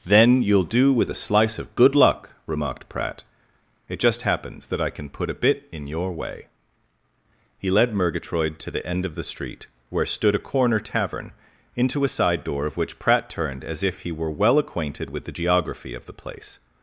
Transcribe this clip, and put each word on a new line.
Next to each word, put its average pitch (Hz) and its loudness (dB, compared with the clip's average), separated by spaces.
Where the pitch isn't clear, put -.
"Then 117 6
you'll 101 4
do 127 4
with 113 2
a - -4
slice 107 2
of - -12
good 131 6
luck," 131 4
remarked 76 -4
Pratt. 55 -6
"It 90 -6
just 120 0
happens 76 -4
that 82 -4
I 78 0
can 73 -10
put 85 -4
a 78 -6
bit - 0
in 76 -8
your 82 -4
way." 53 -8
He 98 -4
led 110 4
Murgatroyd 82 -2
to - -8
the 71 -4
end 90 -4
of 82 -6
the 80 -6
street, - -8
where 85 -2
stood - 2
a 107 0
corner 120 0
tavern, 98 -6
into 131 0
a 135 0
side 87 0
door 71 -2
of 76 -4
which 82 -4
Pratt 120 0
turned 69 -6
as 78 -4
if 92 -2
he 87 -4
were 80 -2
well 104 2
acquainted 78 -4
with 71 -6
the 76 -10
geography 85 0
of 58 -12
the - -14
place. - -12